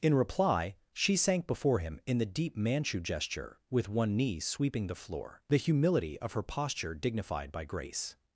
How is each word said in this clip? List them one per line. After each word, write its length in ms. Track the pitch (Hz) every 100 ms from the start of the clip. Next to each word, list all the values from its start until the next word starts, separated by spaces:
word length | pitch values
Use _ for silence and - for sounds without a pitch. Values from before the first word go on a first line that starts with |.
In 140 | 160
reply 600 | 139 120 - 190 92 87 - _
she 220 | - 196
sank 320 | 196 - 185 -
before 320 | 120 143 113
him 220 | 80 80
in 120 | - 123
the 80 |
deep 320 | 110 95 165 -
Manchu 420 | 110 139 147 95
gesture 600 | 85 80 - - 53 - _
with 180 | 127 104
one 300 | 110 110 104
knee 220 | 131 82
sweeping 480 | - - 139 120 95
the 80 |
floor, 480 | - - 78 - - -
the 100 | 143
humility 640 | - 147 165 165 80 76
of 140 | 113
her 100 | 113
posture 520 | - - 143 - 85
dignified 560 | 78 123 113 - 76 71
by 140 | 82
grace. 500 | 78 90 71 - - - _